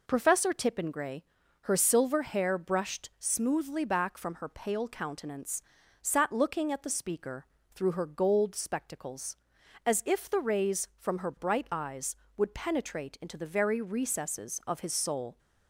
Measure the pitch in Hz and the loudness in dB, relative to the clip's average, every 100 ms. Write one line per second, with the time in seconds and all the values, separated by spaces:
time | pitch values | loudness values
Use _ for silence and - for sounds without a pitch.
0 | - 247 311 359 381 - 240 214 165 147 | 2 4 6 6 4 2 0 0 -4 -4
1 | 139 139 _ _ _ _ - 196 - 233 | -6 -8 _ _ _ _ 2 4 6 6
2 | 254 302 269 202 185 185 170 185 196 - | 4 0 0 0 2 0 2 0 0 -8
3 | - _ - - 233 302 277 302 262 180 | -12 _ -4 0 2 2 0 -2 0 2
4 | 180 - 175 170 147 - - 208 233 - | 0 -4 -8 -6 -10 -8 -4 -4 -4 -6
5 | 156 147 147 139 - - _ _ _ _ | -6 -6 -8 -10 -8 -8 _ _ _ _
6 | - 285 302 226 302 - 302 277 285 - | 0 2 2 2 0 2 -2 -2 -4 -4
7 | - 165 135 131 - _ _ - 190 175 | -4 -6 -6 -10 -12 _ _ 0 0 2
8 | 160 151 185 208 208 - - 165 - 156 | -4 2 4 6 4 -2 -4 -6 -6 -12
9 | 131 135 - - _ _ - - - 220 | -10 -10 -10 -12 _ _ -20 -4 2 2
10 | - 392 - 403 240 202 196 190 - _ | 2 -2 0 0 2 2 2 0 -4 _
11 | - 185 180 - 175 226 - 165 143 135 | -4 -2 -4 -2 0 0 0 -4 -4 -6
12 | 135 - _ - 202 - 339 320 - 165 | -8 -8 _ -2 0 0 0 0 -2 -8
13 | 139 - 170 156 160 196 208 226 202 220 | -8 -10 -14 -8 -2 2 2 2 0 -2
14 | 254 - 151 - 113 151 - 165 170 - | -2 -2 -4 -6 -6 -8 -4 -4 -2 -2
15 | - 143 120 - _ _ | -2 -2 -4 -10 _ _